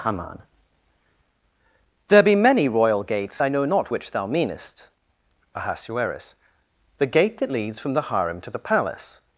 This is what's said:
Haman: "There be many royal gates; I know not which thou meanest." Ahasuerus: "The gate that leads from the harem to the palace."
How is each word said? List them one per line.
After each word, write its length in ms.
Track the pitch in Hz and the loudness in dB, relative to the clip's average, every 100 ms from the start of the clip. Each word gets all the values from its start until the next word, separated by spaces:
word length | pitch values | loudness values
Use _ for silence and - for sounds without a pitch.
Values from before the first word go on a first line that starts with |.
Haman: 360 | 113 98 - - - _ _ _ _ _ _ _ _ _ _ _ _ _ _ _ _ | -4 -4 -8 -16 -20 _ _ _ _ _ _ _ _ _ _ _ _ _ _ _ _
"There 160 | 208 | 6
be 120 | 196 | 8
many 320 | 202 233 262 139 | 6 6 4 2
royal 360 | 113 113 101 | 4 4 2
gates; 380 | 98 107 101 - | 0 -4 -4 -2
I 100 | 139 | 0
know 160 | 139 | 0
not 280 | 139 190 123 | 0 0 0
which 200 | 117 - | -6 -4
thou 160 | 110 98 | -6 -2
meanest." 640 | 156 127 78 - - - _ _ _ _ _ _ | -2 -2 -6 -14 -20 -20 _ _ _ _ _ _
Ahasuerus: 800 | - 101 85 - 117 107 67 - - _ _ _ _ _ _ | -10 -8 -8 -8 -4 -4 -6 -14 -20 _ _ _ _ _ _
"The 80 | 135 | 2
gate 320 | 156 214 220 | 4 2 0
that 120 | 269 | -4
leads 300 | 131 107 110 | -2 -4 -6
from 160 | 143 | -2
the 80 | 135 | -2
harem 380 | - 104 85 87 | -2 -2 -2 -4
to 80 | - | -8
the 80 | - | -10
palace." 600 | - 214 98 - - - _ | -2 0 0 -6 -16 -20 _